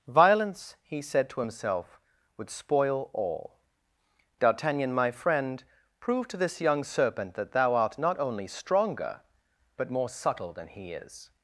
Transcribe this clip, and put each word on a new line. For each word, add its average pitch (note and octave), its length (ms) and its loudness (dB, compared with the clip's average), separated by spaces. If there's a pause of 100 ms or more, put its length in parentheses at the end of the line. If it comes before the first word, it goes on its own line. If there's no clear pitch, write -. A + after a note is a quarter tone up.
"Violence," F#3+ 720 4
he D3 200 -8
said C3+ 280 0
to - 120 -6
himself, G#2+ 600 -4 (380)
"would G#2+ 120 -10
spoil C#3 640 0
all; - 460 -6 (800)
D'Artagnan, C3 540 2
my B2 180 2
friend, C3+ 520 -2 (360)
prove B3 280 -2
to - 100 -10
this F3+ 240 -2
young D3 220 2
serpent G#2+ 520 0
that G2+ 180 -6
thou B2+ 200 4
art A2+ 260 2
not E3+ 220 0
only A2+ 280 -2
stronger, E3+ 760 -2 (560)
but B2 120 -4
more B2 200 -2
subtle A2 440 -4
than E2+ 140 -12
he F2+ 260 -12
is." - 360 -14 (140)